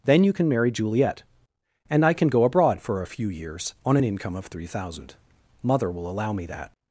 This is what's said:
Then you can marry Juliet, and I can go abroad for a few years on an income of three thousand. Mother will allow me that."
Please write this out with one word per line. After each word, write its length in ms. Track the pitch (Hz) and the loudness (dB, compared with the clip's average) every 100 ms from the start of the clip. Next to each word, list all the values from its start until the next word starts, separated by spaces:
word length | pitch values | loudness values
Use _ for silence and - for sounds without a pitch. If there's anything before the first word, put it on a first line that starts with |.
Then 200 | - 151 | 6 6
you 100 | 196 | 4
can 160 | 190 165 | 2 0
marry 220 | 120 120 | 2 0
Juliet, 520 | 113 110 113 123 - _ _ _ _ _ _ _ | 0 -2 2 0 -2 _ _ _ _ _ _ _
and 140 | 151 | 2
I 100 | 160 | 2
can 140 | 165 160 | 4 2
go 160 | 120 | 4
abroad 380 | 123 180 160 98 | 4 4 2 0
for 220 | - 95 | -4 -6
a 40 | 90 | -6
few 220 | - 107 | -6 -6
years 460 | 80 80 78 - _ | -6 -10 -10 -10 _
on 120 | 131 | 0
an 80 | 139 | 2
income 320 | 123 101 98 | 2 -2 -6
of 100 | 90 | -8
three 220 | - 87 85 | -10 -12 -8
thousand. 480 | 107 92 82 67 - _ _ _ _ | -8 -8 -12 -16 -20 _ _ _ _
Mother 260 | 123 131 101 | -2 0 0
will 180 | 87 87 | -4 -8
allow 240 | 95 107 | -6 -4
me 120 | 104 | -6
that." 320 | 85 73 76 _ _ | -8 -12 -14 _ _